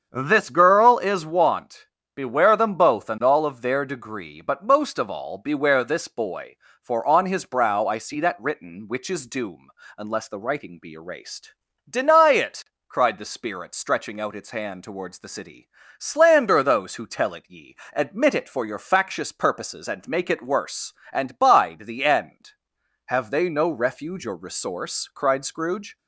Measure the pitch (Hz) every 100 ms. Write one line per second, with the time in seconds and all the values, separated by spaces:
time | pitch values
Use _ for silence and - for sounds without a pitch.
0 | _ 131 139 208 - 143 180 202 233 240
1 | 196 196 156 175 156 95 - - _ _
2 | _ - 131 127 190 208 226 170 170 110
3 | - 110 123 147 151 123 123 135 139 135
4 | 107 107 80 76 82 139 208 285 285 -
5 | 110 78 69 95 135 147 147 135 117 160
6 | - - 104 78 64 _ _ _ - 117
7 | 131 160 190 185 - 127 113 101 104 110
8 | - 147 170 - 120 - 87 87 107 120
9 | - 175 123 131 110 73 67 _ - -
10 | 107 110 - 101 113 147 87 85 87 78
11 | 85 76 - - - _ _ _ _ 233
12 | 277 320 311 240 110 - - _ _ -
13 | 120 104 104 - 113 92 85 - - 123
14 | - 104 107 101 - 113 104 92 101 98
15 | 92 - 101 - 87 62 _ _ - _
16 | - 285 330 311 214 165 135 113 92 -
17 | 110 - 110 85 _ 87 67 _ - -
18 | 143 208 285 151 - 135 110 104 - 190
19 | 190 - 147 - 151 - 107 78 87 98
20 | 120 156 180 170 123 135 85 - - _
21 | - - 131 - 262 202 90 82 104 117
22 | 143 131 78 50 - _ _ _ _ _
23 | - 127 110 139 180 151 170 127 123 -
24 | 151 185 113 90 87 - 101 90 156 -
25 | - - 139 135 139 - 165 202 202 -